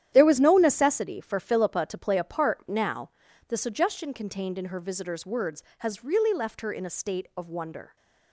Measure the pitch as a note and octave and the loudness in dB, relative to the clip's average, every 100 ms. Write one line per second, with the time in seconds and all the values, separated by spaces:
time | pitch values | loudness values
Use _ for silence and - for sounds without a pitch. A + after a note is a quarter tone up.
0 | _ B3+ D#4 B3+ C#4+ F#4+ E4 - C#4+ - | _ 8 8 8 6 8 6 4 0 0
1 | F3+ G#2+ - F#3+ - A#3 G#3 F#3 D#3 F#3+ | -8 -8 -6 -8 0 0 2 0 -4 -6
2 | - F#3+ E3+ - C#4 - - G#3 G3 A#2+ | -2 -2 -2 -2 -2 -2 -4 -4 -2 -4
3 | C3+ _ _ _ _ A#3 B3 G#3+ F#4+ - | -12 _ _ _ _ -6 -6 -2 -2 -2
4 | D4+ C4 G#3 F#3+ F#3+ F#3 F#3 F#3 F3 F#3 | -10 -8 -8 -6 -6 -6 -6 -8 -8 -8
5 | F3+ E3 F#3 A#3 F3+ D3+ _ _ A3+ G3 | -6 -8 -6 -4 -4 -8 _ _ -8 -6
6 | B3 G4+ A4 F4+ A3 - G#3+ - F#3 - | -2 0 2 0 -4 -6 -8 -6 -8 -8
7 | - F#3 F#3 - E3+ E3+ D#3+ D3+ - _ | -6 -6 -8 -12 -8 -8 -8 -10 -16 _
8 | _ _ _ | _ _ _